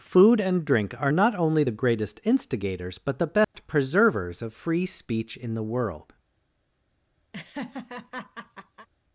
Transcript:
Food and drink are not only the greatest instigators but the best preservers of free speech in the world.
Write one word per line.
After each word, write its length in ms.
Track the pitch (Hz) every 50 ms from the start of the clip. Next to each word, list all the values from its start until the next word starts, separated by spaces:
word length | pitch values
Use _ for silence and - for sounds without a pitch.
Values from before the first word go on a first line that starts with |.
Food 400 | _ - - 185 190 220 240 214
and 240 | 190 190 185 180 156
drink 300 | 139 135 110 104 98 - -
are 120 | - 139
not 260 | 147 175 202 240 220
only 300 | 180 170 160 156 156
the 80 | 147 127
greatest 500 | 107 107 - 120 117 107 107 98 - -
instigators 760 | _ 214 247 269 - - - 104 98 98 92 90 90 92 - -
but 200 | _ 139 127
the 80 | - 170
best 400 | 151 - 208 214 _ _ - _
preservers 760 | - - 151 135 131 147 196 226 220 143 101 90 87 85 -
of 120 | 117 113 -
free 320 | - - 170 160 175 185
speech 520 | 180 - - - - 117 113 113 - -
in 160 | - 123 117 113
the 100 | 113 110
world. 500 | 110 113 127 120 101 80 78 - - _ _ _ _ _ _ _ _ _ _ _ _ _ _ _ _ _ _ _ _ _ _ _ _ - 175 - - - 285 247 - - 269 - _ 247 247 240 _ - 247 214 - _ 233 214 _ _ 196 190 _ _ - 220 _ _ _ _ _